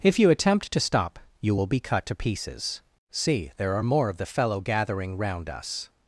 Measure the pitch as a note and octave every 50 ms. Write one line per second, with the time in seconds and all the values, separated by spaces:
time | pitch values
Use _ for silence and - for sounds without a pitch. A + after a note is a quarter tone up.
0 | - G3 F#3 - A3 F3+ D#3 - - G3 G3+ G#3 - - - D3 - - - A#2
1 | F2+ E2+ _ - - - _ _ - G#2+ G#2 G2 G2 F#2+ C3+ B2+ - - A#2+ G2
2 | - - G#2 - - A#2+ G2+ - - - B1+ A#1 - - - - _ _ _ _
3 | _ _ - - - E3 D3+ G#2+ D#2 C2+ - - G2+ F#2+ F#2+ G#2 A#2 A#2+ C3+ D3+
4 | C3 G#2 F#2 - G2 - - - B2+ A2+ G#2 G2 F2+ - G#2+ G#2+ G#2+ G2+ G2+ F#2+
5 | F#2 F#2 F#2+ F#2 G#2+ G2+ F#2 F2 E2 D#2+ C#2 A1+ - - - - - - _ _
6 | _